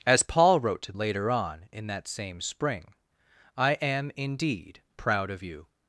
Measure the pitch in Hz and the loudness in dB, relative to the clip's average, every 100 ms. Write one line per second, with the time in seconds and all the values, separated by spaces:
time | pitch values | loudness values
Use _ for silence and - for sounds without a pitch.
0 | - 127 - 165 175 175 117 95 - 98 | 6 4 4 6 6 6 2 -2 -6 -4
1 | 107 98 104 120 87 78 90 110 107 98 | -2 0 0 0 -2 -8 -14 -10 -8 -8
2 | - - 98 87 - - 147 101 82 _ | -8 -10 -8 -8 -10 -4 -4 -4 -10 _
3 | _ _ _ _ _ - 135 151 143 135 | _ _ _ _ _ 0 2 2 0 -2
4 | 143 - 139 135 160 101 - - _ - | -4 -4 -4 -2 -2 -2 -6 -20 _ -6
5 | 120 104 98 95 90 76 76 _ | 0 0 0 -6 -8 -12 -16 _